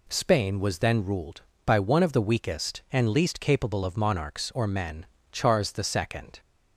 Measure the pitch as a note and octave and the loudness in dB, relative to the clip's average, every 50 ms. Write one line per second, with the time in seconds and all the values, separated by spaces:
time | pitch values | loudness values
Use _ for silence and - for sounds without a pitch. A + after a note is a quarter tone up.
0 | _ - - - - - F#3 C#3 G2+ F#2+ G2 G2 F#2+ G#2 F2+ - - A2+ A#2 A2+ | _ -6 -6 -6 2 4 4 4 4 0 0 0 0 -2 0 2 2 2 2 2
1 | F#2+ F#2+ G2+ F#2 D#2+ C#2+ - - - _ _ _ _ - A2+ G#2 F#2+ G2+ C#3 E3 | 0 -2 -4 -4 -4 -8 -14 -18 -20 _ _ _ _ 2 2 4 4 2 4 4
2 | F#3 E3 C3+ C3+ G2+ G2+ A#2 A2 - - E2 D2 - - - - _ _ - C3 | 4 4 2 0 2 2 0 0 0 -4 -6 -6 -6 -8 -8 -12 _ _ 0 2
3 | A#2+ A2 G#2 C#3 F3+ E3 - - - - C#3+ C3 - A2 G#2 G2+ F#2+ F#2 F2 A2 | 2 2 2 2 0 0 -2 -4 0 0 2 2 2 -2 -2 -2 -2 -2 -2 0
4 | G#2+ G#2+ G#2 E2+ D#2 D2+ _ - - - - C3+ A2+ G2+ G2 G2 F2+ D#2+ D2+ D#2+ | 0 0 0 -2 -4 -8 _ -8 -10 -6 -4 -4 -2 -2 -2 -2 -4 -6 -8 -12
5 | - _ _ _ _ _ - - - B2 A2+ G#2+ G2+ - - - G2+ - - G#2 | -14 _ _ _ _ _ -8 0 2 2 4 2 0 -2 -4 -4 -6 -2 -2 -2
6 | F2 - - - - - - - _ _ _ _ _ _ _ | -4 -4 -10 -14 -14 -16 -20 -20 _ _ _ _ _ _ _